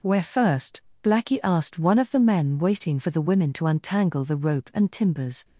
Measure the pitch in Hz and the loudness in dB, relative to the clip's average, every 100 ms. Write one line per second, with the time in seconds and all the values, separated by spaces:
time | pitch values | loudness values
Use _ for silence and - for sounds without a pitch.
0 | 190 196 170 254 226 135 - - - - | 0 0 0 0 2 0 -4 -10 -20 -4
1 | 214 220 - 269 196 170 - - 165 220 | 0 0 0 -2 0 0 -2 -2 2 2
2 | 254 269 233 190 143 143 180 208 165 139 | 2 2 4 4 0 0 0 0 -2 -2
3 | 175 156 156 190 151 - 160 156 - 202 | -2 -2 0 2 0 0 0 0 -2 0
4 | 190 147 135 147 151 143 - - 202 - | 0 -2 -4 -2 -2 -2 -4 -2 -2 0
5 | 202 143 131 127 - | -2 0 -6 -8 -10